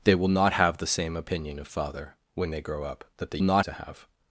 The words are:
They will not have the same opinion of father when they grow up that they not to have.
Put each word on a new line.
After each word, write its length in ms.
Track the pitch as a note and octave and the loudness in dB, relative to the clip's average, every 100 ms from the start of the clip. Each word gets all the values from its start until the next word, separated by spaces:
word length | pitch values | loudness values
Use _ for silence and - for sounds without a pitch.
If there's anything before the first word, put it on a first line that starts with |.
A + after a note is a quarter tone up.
They 120 | - | 6
will 120 | F#2 F#2+ | 4 4
not 260 | F#2+ G2 | 4 4
have 240 | - F2 E2+ | 4 2 2
the 100 | E2+ | -4
same 280 | - E2 | -2 -2
opinion 440 | E2 - F2 D2+ C#2+ | -6 -6 -6 -6 -10
of 80 | C#2+ | -8
father 480 | - D2+ C#2+ D#2 _ _ | -6 -6 -8 -14 _ _
when 140 | - F2 | -6 -4
they 120 | D#2 | -4
grow 220 | D2 D2+ | -6 -8
up 220 | C#2+ - - _ | -8 -10 -16 _
that 140 | - | -10
they 60 | D#2 | 0
not 260 | F#2+ G2 F#2+ | 4 4 2
to 80 | |
have. 320 | - - - - _ _ | -6 -14 -16 -20 _ _